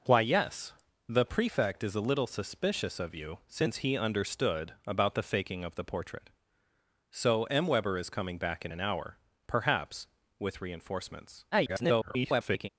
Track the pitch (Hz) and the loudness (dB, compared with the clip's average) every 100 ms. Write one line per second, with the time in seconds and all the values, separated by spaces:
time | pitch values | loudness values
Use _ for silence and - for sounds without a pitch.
0 | - 120 113 185 - - - - _ _ | 6 6 6 2 2 -6 -14 -16 _ _
1 | - 117 123 - 233 - 104 92 107 101 | 0 2 4 0 0 2 0 0 -2 0
2 | 110 139 123 - 101 - 190 202 95 - | 0 0 0 -2 -6 -2 -2 0 -4 -4
3 | 87 80 76 82 _ - - - 135 131 | -6 -6 -10 -10 _ -2 -2 0 -2 0
4 | 110 104 98 - 123 80 80 - - 101 | 2 0 -2 0 0 0 -4 -10 -4 2
5 | 101 - - 104 - 92 87 - - 92 | 2 2 0 -2 -2 -6 -6 -6 -6 -6
6 | 80 - - _ _ _ _ _ _ _ | -6 -12 -16 _ _ _ _ _ _ _
7 | _ - 123 113 113 139 175 123 101 92 | _ 0 2 2 2 0 2 2 2 -2
8 | 87 - 92 87 87 82 85 85 101 87 | -2 -4 -4 -2 -4 -4 -6 -4 -2 -2
9 | - - _ _ - 120 151 127 73 - | -4 -14 _ _ -2 0 2 0 -2 -12
10 | - _ _ _ 98 - 90 85 - 95 | -14 _ _ _ -4 -4 -8 -8 -6 -6
11 | - 76 73 - _ 208 147 - - 117 | -6 -14 -16 -20 _ 2 2 0 2 2
12 | - 123 127 127 - 98 101 | 2 -2 2 0 2 -2 0